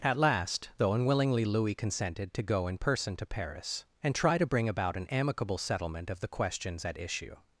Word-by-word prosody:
At 135 -2 +4
last, 105 - +3
though 95 - +4
unwillingly, 125 0 +4
Louis 105 0 +1
consented 100 -3 -3
to - - -1
go 95 -4 0
in 95 +1 -5
person 125 -8 +1
to - - -6
Paris - - -5 0.2
and 145 -3 +1
try 170 - +5
to 175 - +4
bring 120 -4 +2
about 90 -4 -1
an 90 - -5
amicable 130 -8 0
settlement 85 +1 -3
of 95 -2 -6
the - - -3
questions 85 -3 -3
at - - -5
issue. - - -5
105 Hz, 195 wpm, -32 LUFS, 90-130 Hz, 0.2 s, try